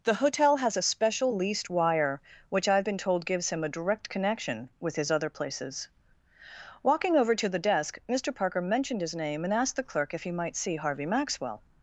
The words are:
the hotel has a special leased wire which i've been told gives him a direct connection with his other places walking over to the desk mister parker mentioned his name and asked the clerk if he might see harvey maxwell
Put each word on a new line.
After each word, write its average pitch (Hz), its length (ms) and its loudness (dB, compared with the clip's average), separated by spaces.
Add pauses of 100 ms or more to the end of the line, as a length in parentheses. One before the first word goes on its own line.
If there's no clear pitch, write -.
the 220 140 2
hotel 285 400 6
has 254 180 0
a 185 60 0
special 220 540 0
leased 202 340 -2
wire 165 520 2 (280)
which 190 180 0
i've 196 200 4
been 202 120 -2
told 180 280 0
gives 180 240 -2
him 160 160 -2
a 147 100 -4
direct 180 340 -2
connection 190 600 -4 (100)
with 165 160 -4
his 156 160 -2
other 156 180 0
places 135 600 -8 (960)
walking 320 340 4
over 233 180 6
to 214 140 0
the 180 100 0
desk 170 480 0
mister 262 240 -2
parker 185 300 -2
mentioned 220 400 -2
his 165 160 -4
name 156 260 -4
and 190 100 0
asked 247 220 0
the 262 80 -4
clerk 147 320 -2
if 160 80 -6
he 180 80 -6
might 170 240 -4
see 170 220 -4
harvey 147 300 -4
maxwell 175 560 -4 (200)